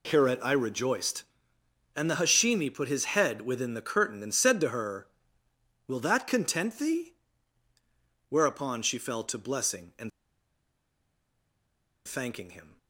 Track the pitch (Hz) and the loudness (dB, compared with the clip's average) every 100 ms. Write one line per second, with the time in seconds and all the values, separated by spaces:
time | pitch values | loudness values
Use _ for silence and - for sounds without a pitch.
0 | - 151 131 127 123 139 113 104 127 110 | 4 4 4 2 2 2 0 -2 -2 -2
1 | - - - _ _ _ _ _ _ - | -4 -6 -14 _ _ _ _ _ _ -4
2 | 156 156 165 - 233 226 143 - 131 135 | -2 2 4 4 4 2 0 -4 -2 -2
3 | - 208 170 107 110 127 123 113 - 208 | 2 2 2 0 -4 -2 -2 -4 -2 0
4 | 208 104 104 - 254 226 151 120 107 98 | 0 -2 -2 4 4 4 0 0 -4 -6
5 | - _ _ _ _ _ _ _ - 127 | -12 _ _ _ _ _ _ _ -8 -4
6 | 143 240 - 254 170 160 220 - 302 330 | 0 0 2 0 0 -2 -4 -4 -2 -2
7 | 330 _ _ _ _ _ _ _ _ _ | -6 _ _ _ _ _ _ _ _ _
8 | _ _ _ 147 151 - 139 120 107 120 | _ _ _ 2 2 0 -4 -2 -2 -4
9 | - 113 110 113 101 135 110 95 87 - | -4 -4 -4 -6 -4 -2 -2 -4 -14 -12
10 | 113 _ _ _ _ _ _ _ _ _ | -12 _ _ _ _ _ _ _ _ _
11 | _ _ _ _ _ _ _ _ _ _ | _ _ _ _ _ _ _ _ _ _
12 | - 139 123 113 90 90 80 80 | -10 -8 -6 -8 -14 -18 -20 -20